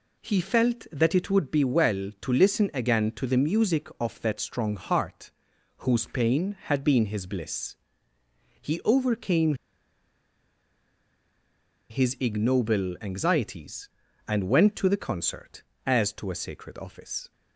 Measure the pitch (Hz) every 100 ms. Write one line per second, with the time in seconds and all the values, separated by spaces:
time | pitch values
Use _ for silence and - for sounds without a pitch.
0 | _ _ - 196 - 233 240 240 - 143
1 | 165 180 - 196 147 151 135 143 139 98
2 | 98 - - 127 196 - 208 139 120 113
3 | 107 - 123 127 147 214 214 160 - -
4 | 117 - 110 104 - - 107 104 - 175
5 | 85 _ - _ _ _ _ _ - 120
6 | - - 117 135 185 202 - 143 147 131
7 | 107 104 92 98 76 - - - _ _
8 | _ _ _ _ _ _ - 165 185 269
9 | 254 233 - 170 160 143 _ _ _ _
10 | _ _ _ _ _ _ _ _ _ _
11 | _ _ _ _ _ _ _ _ _ 120
12 | 127 - 123 104 113 131 113 104 92 87
13 | 104 90 170 175 110 82 73 - - _
14 | _ _ - 107 92 131 208 - 190 196
15 | - 90 - - - - _ _ - 123
16 | 104 - 98 85 - 78 - - 92 -
17 | - - - _ _